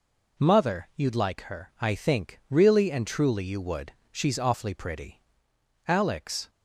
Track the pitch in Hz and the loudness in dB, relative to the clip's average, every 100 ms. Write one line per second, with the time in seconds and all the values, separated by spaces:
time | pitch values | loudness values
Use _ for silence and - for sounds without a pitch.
0 | _ _ _ _ 147 214 135 87 - - | _ _ _ _ 4 6 4 -6 -10 -2
1 | 135 117 98 87 - 85 90 _ 113 101 | -2 0 -2 -4 -12 -14 -14 _ -2 0
2 | - 127 85 - _ 139 208 214 196 139 | 0 0 -4 -18 _ 6 6 6 2 -2
3 | 104 - 143 104 92 98 90 78 71 _ | -4 0 0 0 -4 -6 -4 -6 -8 _
4 | _ - 151 120 127 120 107 92 92 78 | _ -4 -2 0 -2 -2 -4 -6 -8 -8
5 | 85 - _ _ _ _ _ _ - 180 | -12 -18 _ _ _ _ _ _ -2 0
6 | 196 87 - - - _ | 0 -4 -8 -10 -10 _